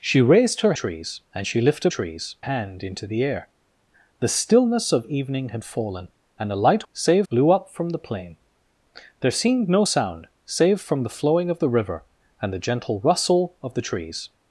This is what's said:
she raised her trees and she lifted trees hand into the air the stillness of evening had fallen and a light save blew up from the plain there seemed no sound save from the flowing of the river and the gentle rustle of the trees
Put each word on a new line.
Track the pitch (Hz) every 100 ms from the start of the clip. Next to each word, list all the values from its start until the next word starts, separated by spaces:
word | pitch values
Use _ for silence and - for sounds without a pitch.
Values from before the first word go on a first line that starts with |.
she | - 139
raised | 120 196 247 -
her | 214
trees | 156 101 80 82 - _
and | 101 98
she | 117
lifted | 123 - 180
trees | - 90 80 - -
hand | 131 135 98 92
into | 95 98 101
the | 110
air | 139 101 - _ _ _ _ _ _ _
the | 151
stillness | - - 233 240 233 -
of | 139 123
evening | 139 131 135 131
had | 117 -
fallen | - 107 90 90 _ _ _
and | 104
a | 98
light | 113 208 -
save | - - 180 196
blew | 123 147
up | 185 -
from | - 170
the | 165
plain | - 101 90 82 _ _ _ _ _ - - _
there | 131
seemed | - 233 254 190
no | 185
sound | 208 143 101 82 - _ -
save | - 170 196
from | - 143
the | 117
flowing | - 147 165 175
of | 170
the | 147
river | 120 101 82 _ _ _ _
and | 101
the | 92
gentle | 104 123 - 104
rustle | 139 175 - 180 175 _
of | 127
the | -
trees | - 98 80 - - _ _